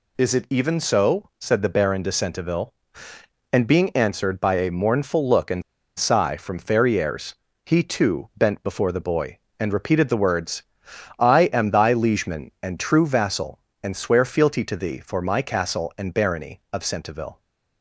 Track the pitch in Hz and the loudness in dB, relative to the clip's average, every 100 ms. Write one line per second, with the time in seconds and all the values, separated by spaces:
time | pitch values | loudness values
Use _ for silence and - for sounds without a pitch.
0 | _ - 127 127 - 127 131 165 - 107 | _ -2 0 0 0 -2 0 -2 0 2
1 | 101 190 - _ - 113 98 104 98 95 | 2 0 -6 _ -2 0 2 2 2 0
2 | 92 - 92 87 87 85 120 _ _ - | -2 -4 -4 -6 -6 -4 -6 _ _ -20
3 | - - _ _ _ 127 117 160 185 131 | -20 -20 _ _ _ 2 4 4 4 2
4 | 110 - 98 95 98 92 92 87 104 127 | 0 0 -4 0 0 2 0 0 0 0
5 | 139 165 135 110 - 90 - _ _ - | 0 -2 2 2 2 -8 -8 _ _ -8
6 | - 113 76 73 - 90 - 110 123 104 | 2 2 2 -4 -8 -10 0 2 4 2
7 | 76 - - - _ _ - 170 170 - | -2 -6 -12 -16 _ _ 0 0 0 0
8 | 135 73 - - 110 101 101 - 95 90 | 0 0 -6 0 0 0 -8 -2 -2 -2
9 | 90 82 69 - _ _ 107 98 - 156 | -2 -4 -4 -10 _ _ -4 -4 0 0
10 | 139 117 98 85 82 - _ _ - - | 2 2 2 0 -4 -12 _ _ -20 -20
11 | - - 120 143 180 123 107 104 110 123 | -20 0 4 4 4 2 2 4 4 2
12 | 113 107 - 80 65 _ 92 87 - 156 | 2 0 -2 -8 -10 _ -10 -8 0 2
13 | 160 131 101 - 73 - _ _ 98 95 | 4 0 0 -4 -8 -10 _ _ -8 -8
14 | - 120 127 - 151 135 104 90 90 65 | 2 2 2 2 2 2 -4 -4 -6 -6
15 | - 92 90 107 139 107 90 - 82 - | -6 -4 -2 -2 -2 -4 -2 -4 -6 -6
16 | 98 98 101 85 71 - _ 117 - 85 | -4 0 0 -2 -8 -16 _ -8 -6 -8
17 | 76 78 73 - _ _ _ _ | -8 -10 -12 -14 _ _ _ _